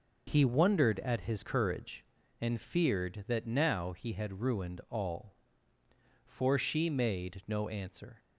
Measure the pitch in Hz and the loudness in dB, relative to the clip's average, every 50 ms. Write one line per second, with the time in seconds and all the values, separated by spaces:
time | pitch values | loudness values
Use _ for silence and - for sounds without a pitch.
0 | _ _ _ _ _ - - 147 143 123 120 135 170 202 214 165 135 113 101 92 | _ _ _ _ _ 2 4 4 4 6 6 4 4 4 6 4 4 4 4 2
1 | - 123 120 110 - - 113 101 - - - 131 110 92 85 82 82 - - - | 0 -2 -2 -2 -2 -2 -2 -2 -2 -2 0 2 2 2 0 -2 -6 -12 -14 -16
2 | _ _ _ _ _ _ _ _ 117 117 120 110 - - - 175 175 143 104 92 | _ _ _ _ _ _ _ _ -2 -2 -2 -2 -4 -2 0 2 2 4 2 2
3 | 90 90 87 104 98 - 120 113 - 113 117 139 156 156 113 90 87 92 90 - | 0 -2 -4 -8 -4 -2 -2 -2 -2 -2 0 2 2 2 2 0 -2 -4 -6 -6
4 | - 117 104 92 107 101 95 98 113 131 120 101 92 87 90 - - _ - 110 | -6 -6 -4 -2 -4 -4 -4 -2 0 0 0 0 -2 -4 -6 -8 -10 _ -4 -2
5 | 98 90 85 - - 101 - _ _ _ _ _ _ _ _ _ _ _ _ _ | -2 -2 -4 -6 -10 -14 -20 _ _ _ _ _ _ _ _ _ _ _ _ _
6 | _ _ _ _ _ - - - 131 131 139 131 - - - 156 165 170 151 131 | _ _ _ _ _ -20 -4 0 2 2 4 2 2 0 0 0 0 2 2 2
7 | 123 113 98 90 90 92 - 92 - - 107 104 104 87 107 101 95 90 - - | 2 2 2 0 -2 -4 -8 -8 -4 -2 0 0 0 -2 -2 -4 -6 -6 -8 -12
8 | - - - - _ _ _ | -14 -14 -16 -20 _ _ _